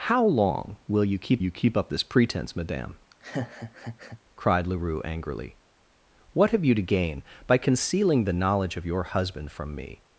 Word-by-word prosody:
"How 235 +1 +4
long 105 - +2
will 105 0 +3
you 100 -1 -1
keep 115 +1 +1
you 90 -2 -2
keep 115 +4 +1
up 95 -6 0
this - - +1
pretense, 120 -2 +1
madame?" - - -6 1.4
cried 90 0 +2
Leroux 85 -3 -3
angrily. 80 0 -8 0.8
"What 205 +5 +5
have 225 -8 +2
you 125 -3 +6
to 105 - 0
gain 85 -6 -1 0.2
by 125 0 +6
concealing 140 - +3
the 95 - 0
knowledge 95 0 +1
of 90 - -8
your 90 +1 -2
husband 90 -7 -4
from 75 0 -9
me?" 70 - -12
95 Hz, 165 wpm, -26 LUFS, 85-125 Hz, 1.4 s, you